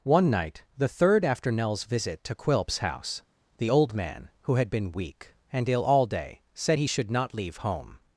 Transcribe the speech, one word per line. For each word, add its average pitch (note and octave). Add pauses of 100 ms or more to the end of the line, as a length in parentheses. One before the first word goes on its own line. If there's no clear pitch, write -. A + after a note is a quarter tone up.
One D#3+
night, E2+ (120)
the C3+
third F#3+
after C3
Nell's A2
visit A2+
to -
Quilp's -
house, - (360)
the A2+
old C3
man, - (120)
who C3+
had A#2+
been G2+
weak - (180)
and B2
ill B2
all C3+
day, E2+ (120)
said D#3+
he C#3+
should A2
not B2
leave F#2
home. F#2+ (160)